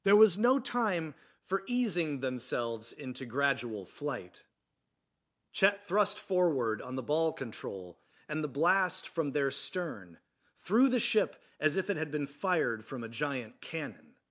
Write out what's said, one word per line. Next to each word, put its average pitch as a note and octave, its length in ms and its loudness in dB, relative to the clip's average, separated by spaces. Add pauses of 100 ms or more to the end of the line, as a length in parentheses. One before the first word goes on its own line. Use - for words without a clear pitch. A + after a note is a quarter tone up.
There G3 120 8
was G#3 220 8
no B3 220 4
time G3 540 -2 (280)
for F#3+ 260 -2
easing F3 540 0
themselves A#2+ 720 -2
into C3 340 -8
gradual A#2+ 600 -2
flight. A#2 580 -6 (1080)
Chet G3+ 320 0
thrust G3 340 0
forward C#3 640 0
on B2+ 140 -6
the C3 80 -2
ball D#3 300 0
control, G#2 680 -6 (280)
and D#3 160 -4
the C#3 100 -6
blast F3 540 2
from D3 260 -2
their C#3 180 2
stern A2+ 680 -6 (380)
threw B3 340 2
the A3 100 2
ship - 420 0 (180)
as D3+ 180 2
if F#3 120 -2
it F#3+ 80 0
had D3+ 120 -2
been D3 160 -2
fired C#3 580 -2
from B2 200 -6
a A2+ 60 -6
giant B2+ 520 -6
cannon. C#3+ 540 -8 (160)